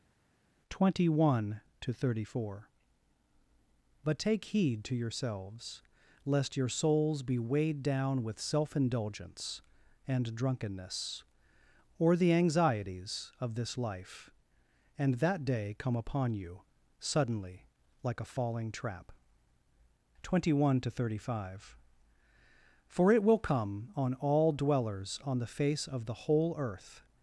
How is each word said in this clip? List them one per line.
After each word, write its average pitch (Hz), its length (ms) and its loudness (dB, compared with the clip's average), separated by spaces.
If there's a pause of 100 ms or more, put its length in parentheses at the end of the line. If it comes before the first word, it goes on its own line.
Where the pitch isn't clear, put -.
(680)
Twenty 165 600 4
one 107 300 0 (220)
to 123 100 -4
thirty 113 460 -2
four 107 300 -8 (1300)
"But 147 160 -2
take 214 260 -2
heed 131 400 0
to 131 100 -4
yourselves, 113 880 -6 (420)
lest 139 320 0
your 131 100 2
souls 151 560 2
be 123 160 0
weighed 147 420 0
down 135 420 0
with 110 180 -6
self 151 340 -2
indulgence 110 840 -2 (460)
and 120 280 -2
drunkenness 113 880 -4 (720)
or 170 200 6
the 175 160 6
anxieties 127 1040 2
of 117 160 -4
this 117 220 -4
life, 101 540 -8 (680)
and 135 160 2
that 160 300 0
day 107 340 -2
come 123 160 -2
upon 120 380 -2
you, 92 300 -8 (340)
suddenly, 107 680 -2 (340)
like 120 180 -4
a 113 60 -8
falling 117 460 -4
trap; 98 400 -10 (1120)
twenty 156 380 2
one 139 200 4
to 123 80 -4
thirty 113 520 -4
five 95 360 -14 (1120)
for 180 240 4
it 226 120 6
will 220 160 6
come 107 560 -2
on 131 200 0
all 156 360 4
dwellers 127 720 -2
on 127 160 0
the 117 80 -2
face 147 400 -2
of 120 180 -6
the 117 200 -10
whole 156 320 2
earth. - 460 -8 (200)